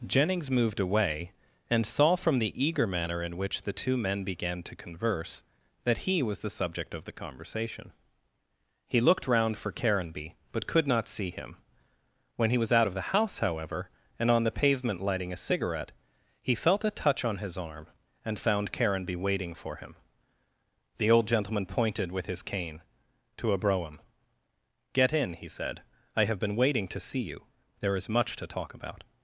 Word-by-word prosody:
Jennings 150 +4 +2
moved 120 -5 +2
away 90 -4 +1 0.4
and 115 -1 +3
saw 150 - +5
from 165 -7 +2
the 115 +3 0
eager 150 -6 +2
manner 85 -2 -2
in 85 0 -5
which 95 +1 -2
the 100 - -3
two 130 0 0
men 100 -4 -1
began 90 -2 -3
to - - -10
converse 85 +1 -3 0.4
that 120 -1 +2
he 185 -5 +1
was 105 -5 -2
the - - -4
subject - - -2
of - - -9
the - - -9
conversation. 110 0 -7 1.0
He 120 - +3
looked 135 +6 +4
round 115 -3 +3
for - - -5
Caranby, 85 - -1 0.2
but 115 -1 -3
could 165 -3 +3
not 115 -5 +2
see 95 -3 0
him. - - -10 0.8
When 115 -1 +2
he 125 - +3
was 115 -1 +1
out 115 -1 +7
of 95 - -2
the 95 - -4
house, 210 +1 +2
however, 80 -4 -2 0.3
and 120 +1 +3
on 115 -1 +5
the 115 - +2
pavement 125 -10 +2
lighting 95 -2 -2
a - - -6
cigarette, 90 - 0 0.5
he 125 -2 +2
felt 190 - +3
a 215 - +2
touch 145 -9 +1
on 105 -4 0
his 95 -2 -6
arm 80 -3 -8 0.4
and 110 -2 -4
found 105 -2 +1
Caranby 95 -6 0
waiting 95 -2 -1
for - - -8
him. - - -14 1.0
The 110 +2 +4
old 115 -2 +6
gentleman 105 -3 +1
pointed 105 -5 0
with 95 -2 -4
his 90 -1 -2
cane 85 -4 -5 0.6
to 110 - 0
a 100 - +3
brougham! 90 -6 0 0.9
"Get 130 +3 +5
in," 140 - +1
he 85 - -12
said, - - -4 0.3
"I 110 - +5
have 110 -3 -2
been 105 -1 -1
waiting 125 -5 +3
to - - -5
see - - +1
you. - - -8 0.4
There 100 -1 +1
is 95 - -2
much 120 +1 +1
to - - -7
talk - - -7
about." - - -11
105 Hz, 185 wpm, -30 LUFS, 90-120 Hz, 1.0 s, out